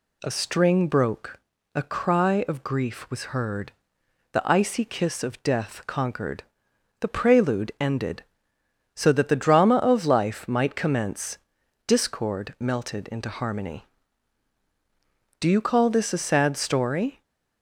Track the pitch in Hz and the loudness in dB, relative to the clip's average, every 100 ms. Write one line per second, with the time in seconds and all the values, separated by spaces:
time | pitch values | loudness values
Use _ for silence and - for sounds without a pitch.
0 | _ _ - - - 165 175 185 170 147 | _ _ -8 -6 -4 2 4 4 2 2
1 | 120 - - - _ _ _ - - - | 2 -2 -12 -18 _ _ _ -8 -6 -6
2 | - 175 185 196 - 143 - 135 123 - | 0 2 2 0 -2 -6 -4 -2 -2 -6
3 | - - - 127 113 101 98 _ _ _ | -12 -12 -6 -4 -4 -4 -8 _ _ _
4 | _ _ _ - - 180 202 - 226 - | _ _ _ -4 2 2 2 -4 -6 -2
5 | 170 - 127 - - 120 107 - - - | -2 -2 -8 -4 -2 0 -4 -12 -8 -2
6 | 127 - 87 69 - _ _ _ _ _ | -4 -4 -8 -8 -14 _ _ _ _ _
7 | 214 - 240 247 165 101 107 - 143 139 | -6 0 6 6 6 0 -4 -4 -2 0
8 | 95 87 _ _ _ _ _ _ _ - | -4 -8 _ _ _ _ _ _ _ 2
9 | 160 139 139 139 156 156 202 247 254 247 | 2 4 2 0 6 6 6 4 2 2
10 | 156 123 104 - - 123 139 - 156 131 | 4 2 2 -6 -4 -2 -2 -2 0 0
11 | 104 - - - _ _ _ _ - 240 | -2 -6 -10 -12 _ _ _ _ 0 0
12 | - - 110 98 104 - 123 123 - 107 | 0 -4 -4 -4 -8 -6 -4 -4 -4 -10
13 | - 113 110 - 120 104 95 78 _ _ | -8 -8 -8 -6 -6 -4 -8 -10 _ _
14 | _ _ _ _ _ _ _ _ _ _ | _ _ _ _ _ _ _ _ _ _
15 | _ _ _ _ 160 202 - 240 233 226 | _ _ _ _ 2 2 2 2 4 2
16 | 208 180 - 151 143 139 - 139 123 147 | 0 -6 0 2 2 0 -2 0 0 -2
17 | 254 - _ _ _ _ | -4 -6 _ _ _ _